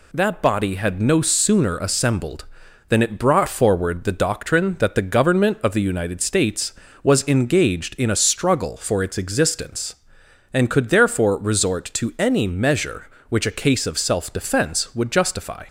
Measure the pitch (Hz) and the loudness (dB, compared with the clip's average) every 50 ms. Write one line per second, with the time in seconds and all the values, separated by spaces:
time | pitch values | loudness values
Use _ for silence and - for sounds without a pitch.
0 | _ _ - 139 185 214 190 - - 135 104 104 107 98 95 90 113 107 90 92 | _ _ -4 -2 -2 -2 -2 0 0 0 2 2 -2 -2 -4 -2 -4 -4 -2 0
1 | 107 131 160 160 156 - - - - - 214 208 143 95 85 - 95 95 - - | 2 2 2 2 2 0 0 0 2 2 2 2 2 0 -2 -4 -4 -4 -2 0
2 | - 120 113 92 - 71 60 - - - - - - - - _ _ _ 117 113 | 0 0 0 -2 -4 -8 -10 -12 -16 -18 -20 -20 -20 -20 -20 _ _ _ 2 2
3 | 117 110 107 98 117 131 151 185 170 - - - 127 107 95 87 87 87 87 87 | 2 2 -2 0 2 4 4 4 2 0 0 2 4 4 4 4 2 -2 -2 -2
4 | - 104 92 - 95 92 104 - - - 160 165 185 196 180 - 110 101 - 110 | -4 -6 -2 0 0 -2 -2 -4 -2 0 0 0 2 0 0 0 -2 0 0 -2
5 | 98 92 90 117 131 170 180 190 202 214 208 - - 107 98 107 101 95 90 87 | -2 2 2 2 2 4 2 2 2 0 0 -2 -4 -2 0 0 0 0 -2 -2
6 | 85 87 87 87 - - - 190 151 107 - - - - - - - - - - | -4 -6 -6 -6 -6 -2 0 0 0 0 -2 -4 -8 -8 -10 -16 -20 -20 -20 -2
7 | - 131 139 131 - 143 139 131 123 120 160 190 175 110 90 85 82 - - - | 2 2 2 4 4 2 2 2 2 2 2 4 4 2 0 -2 -6 -10 -6 -2
8 | 127 110 101 - - - - - - 180 185 135 - 76 58 - - - 110 98 | -2 0 0 0 0 0 0 0 0 0 0 0 0 -8 -8 -10 -4 -2 0 0
9 | 95 92 - - 92 92 98 127 160 156 - - - - - - - - - _ | 0 -2 -4 -6 -6 -4 0 0 0 0 0 -6 -10 -10 -10 -10 -10 -10 -12 _
10 | _ _ - - - _ - _ _ _ - 131 127 120 - 147 120 110 170 208 | _ _ -20 -20 -20 _ -20 _ _ _ 0 0 0 2 2 0 2 4 4 4
11 | 240 226 - - 113 104 98 - 104 107 110 104 - 92 92 87 - - _ - | 4 4 2 2 2 2 2 2 0 -2 0 0 0 0 -2 -4 -6 -8 _ -6
12 | 117 113 - - 185 247 262 202 113 95 87 92 113 139 151 110 - 69 50 - | -6 -6 -2 -2 0 0 2 0 0 0 -2 0 0 0 0 0 -2 -8 -10 -14
13 | - - - - _ _ 117 110 - 113 - - - 147 131 - - 95 78 - | -18 -20 -20 -20 _ _ -2 0 0 -2 -6 0 2 2 2 2 0 -4 -4 -4
14 | - - 113 87 - - - 92 - - - 262 107 78 82 - - - - 117 | -2 0 -2 -2 -2 -6 -8 -8 -4 0 0 0 0 0 -2 -6 -6 -4 -4 -4
15 | 117 117 - 180 185 - - - - - - - - - | -4 0 2 0 0 0 -4 -6 -10 -10 -14 -14 -14 -18